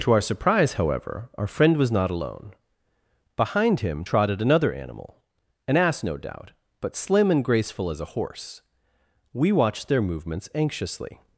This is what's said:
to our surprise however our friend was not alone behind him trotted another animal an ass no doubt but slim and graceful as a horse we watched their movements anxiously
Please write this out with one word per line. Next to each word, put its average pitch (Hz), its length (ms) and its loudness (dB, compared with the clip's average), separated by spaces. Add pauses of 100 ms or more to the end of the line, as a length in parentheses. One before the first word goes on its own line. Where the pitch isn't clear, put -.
to 120 120 2
our 107 80 4
surprise 175 520 0
however 76 640 -2
our 104 80 -2
friend 156 320 4
was 131 140 2
not 95 180 2
alone 76 460 -8 (800)
behind 208 460 2
him 80 220 -2
trotted 101 400 0
another 135 320 2
animal 62 440 -12 (500)
an 135 80 2
ass 170 300 2
no 78 120 -4
doubt - 360 -14 (260)
but - 160 -6
slim 196 380 2
and 143 100 4
graceful 110 480 0
as 76 80 -8
a 78 160 -10
horse - 460 -8 (720)
we 151 180 2
watched 127 380 2
their 135 120 4
movements 85 540 -4
anxiously - 640 -6 (180)